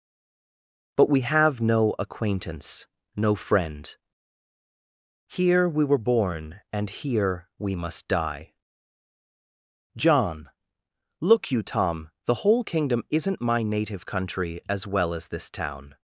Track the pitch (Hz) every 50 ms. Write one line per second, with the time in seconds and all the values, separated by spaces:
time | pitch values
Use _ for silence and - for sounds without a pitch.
0 | _ _ _ _ _ _ _ _ _ _ _ _ _ _ _ _ _ _ _ -
1 | 143 - 143 135 123 123 151 156 156 156 143 113 117 113 113 113 110 107 - -
2 | 101 _ - - 113 104 98 92 - - 80 78 - - - - - _ _ _
3 | _ _ _ 107 107 107 104 - - - 107 98 85 80 76 73 76 - - _
4 | _ _ _ _ _ _ _ _ _ _ _ _ _ _ _ _ _ _ _ _
5 | _ _ _ _ _ _ - - 180 175 180 180 180 175 151 151 151 135 143 127
6 | 104 123 123 117 104 92 85 80 78 78 80 104 _ _ - 104 104 104 - -
7 | - 143 123 107 101 95 92 90 - _ _ _ 104 101 95 87 85 82 - -
8 | - - 101 85 80 78 73 73 78 - _ _ _ _ _ _ _ _ _ _
9 | _ _ _ _ _ _ _ _ _ _ _ _ _ _ _ _ _ _ _ 117
10 | - 165 151 135 110 87 78 78 76 - _ _ _ _ _ _ _ _ _ _
11 | _ _ _ _ 156 185 226 220 - - - 117 104 - - 117 98 87 82 80
12 | 78 - _ _ _ - 120 - - 202 220 247 226 - - 160 151 131 123 120
13 | - _ 147 160 - 196 190 - 120 117 117 120 113 107 107 107 107 104 104 90
14 | - - - 95 95 90 - 95 90 85 82 85 _ - 101 98 - 101 95 98
15 | 90 85 85 82 - - - 85 - - - - 85 76 71 69 69 71 69 _
16 | _ _